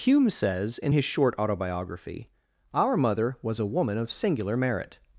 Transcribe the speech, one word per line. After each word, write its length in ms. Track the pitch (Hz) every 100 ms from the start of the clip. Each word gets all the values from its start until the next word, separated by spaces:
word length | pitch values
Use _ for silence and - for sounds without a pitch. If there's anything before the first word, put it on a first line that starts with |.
Hume 300 | - 285 240
says 480 | - 101 92 107 120
in 140 | 143
his 120 | 143
short 340 | 135 - 131 -
autobiography: 920 | 107 95 92 90 90 87 - 80 - _ _ _ _
"Our 220 | 143 226 220
mother 420 | 123 104 117 131
was 180 | 110 110
a 60 | 104
woman 320 | 143 131 104
of 120 | 117
singular 460 | - 214 139 98 120
merit." 440 | 127 101 - - _